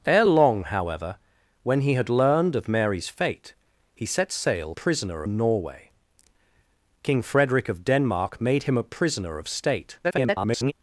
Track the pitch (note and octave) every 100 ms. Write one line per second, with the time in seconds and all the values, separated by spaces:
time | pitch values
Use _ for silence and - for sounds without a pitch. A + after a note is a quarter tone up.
0 | - F#3 G#3+ D#3+ C#3+ G#2 F2+ G#2 E2+ E2
1 | E2+ - _ _ _ _ A#2+ C3+ C#3 B2+
2 | A#2+ A#2+ C3 D#3 F3+ B2 - A2 G#2+ F#2
3 | - - E3+ - - _ _ _ _ _
4 | A2+ - F#3 - - F#2 D#2 E2 F3 D#3
5 | G2 D#2+ G2 G#2+ A2+ A2 D#2 C2+ - _
6 | _ _ _ _ _ _ _ _ _ _
7 | - C3 - C#3 C#3 B2+ - F2+ F2+ C3+
8 | C3+ F2+ F#2+ - A2+ C#3 - B2 A2+ -
9 | E3+ - F2+ D#2 - - D3+ A2+ - -
10 | F3 - C3 G#3 A2+ A#2+ C3+ -